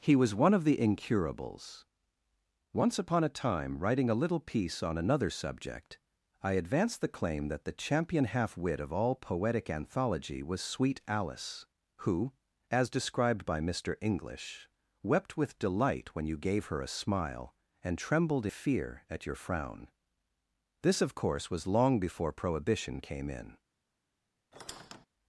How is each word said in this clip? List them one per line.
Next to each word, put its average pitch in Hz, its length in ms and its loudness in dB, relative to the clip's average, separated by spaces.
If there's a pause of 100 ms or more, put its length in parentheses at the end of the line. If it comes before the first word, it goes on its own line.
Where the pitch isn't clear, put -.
He 147 140 8
was 127 180 6
one 151 220 6
of 180 80 2
the 147 160 6
incurables. 78 1040 0 (880)
Once 202 240 2
upon 175 260 2
a 151 120 0
time, 71 420 0
writing 120 320 2
a 113 100 4
little 170 200 0
piece - 420 -2
on 82 160 0
another 104 320 2
subject, 64 720 -8 (420)
I 95 120 0
advanced 127 480 0
the - 140 -4
claim 76 340 -2
that 76 160 -6
the 90 60 -4
champion 151 540 0
half 113 320 -2
wit 85 220 0
of 71 120 -6
all 110 220 2
poetic 107 560 -2
anthology 78 720 -2
was 85 180 -4
Sweet - 480 -2
Alice, 95 600 -4 (300)
who, 104 360 0 (380)
as 123 180 2
described 120 560 0
by 78 160 0
Mister 85 400 -2
English, - 680 -4 (360)
wept 127 340 0
with 151 220 -2
delight 98 560 0
when 78 100 -2
you 78 100 0
gave 95 320 0
her 73 140 -2
a 65 140 -8
smile, 73 580 -4 (300)
and 90 120 -2
trembled 147 520 0
fear 78 600 -4
at - 160 -8
your 71 100 -4
frown. 69 520 -6 (960)
This 190 200 4
of 151 140 -2
course 76 340 -2
was 85 160 -4
long 120 320 6
before 85 340 -2
Prohibition 87 680 -2
came 71 280 -6
in. 58 300 -10 (1700)